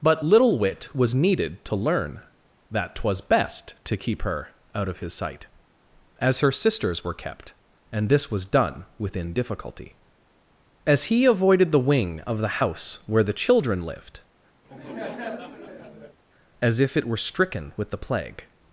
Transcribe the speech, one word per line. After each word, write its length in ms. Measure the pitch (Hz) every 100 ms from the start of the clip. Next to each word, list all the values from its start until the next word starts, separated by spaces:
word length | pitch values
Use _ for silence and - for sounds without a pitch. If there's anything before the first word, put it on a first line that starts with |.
But 240 | 156 156
little 360 | 151 220 254 135
wit 360 | 98 87 -
was 200 | 135 120
needed 500 | 127 180 170 80 85
to 100 | -
learn 460 | 101 123 170 78 71 - _ _ _ _
that 240 | 110 87
'twas 260 | - 110 92
best 640 | - 220 - - - -
to 120 | - 104
keep 260 | - 104
her 300 | 101 78 - _ _
out 140 | 110 95
of 120 | 87
his 140 | 87
sight, 340 | - 85 71 - _ _ _ _ _ _ _
as 180 | 127 127
her 140 | 139
sisters 500 | 127 220 - 98 87
were 120 | 87
kept, 400 | 82 - - - _ _ _ _
and 180 | 107 107
this 220 | 143 -
was 140 | 104
done 400 | 95 139 92 69 - -
within 360 | 98 95 85
difficulty, 640 | 85 123 107 - - - _ _ _ _ _ _ _ _ _ -
as 180 | 143
he 200 | - 233
avoided 460 | 262 196 190 185 175
the 80 | 151
wing 420 | 123 143 90 80
of 180 | - 110
the 200 | 107 -
house 440 | 110 80 - - -
where 180 | 110
the 80 | 104
children 500 | - - 247 139 92 82
lived, 340 | - - - _ _ _ _ _ 135 156 - - - 233 - - - - - - - - _ _ _ _ _
as 180 | 120 113
if 160 | 135 156
it 120 | 120
were 100 | 110
stricken 560 | - - 185 101 71 -
with 140 | 104
the 80 | -
plague. 480 | - 117 64 - - _ _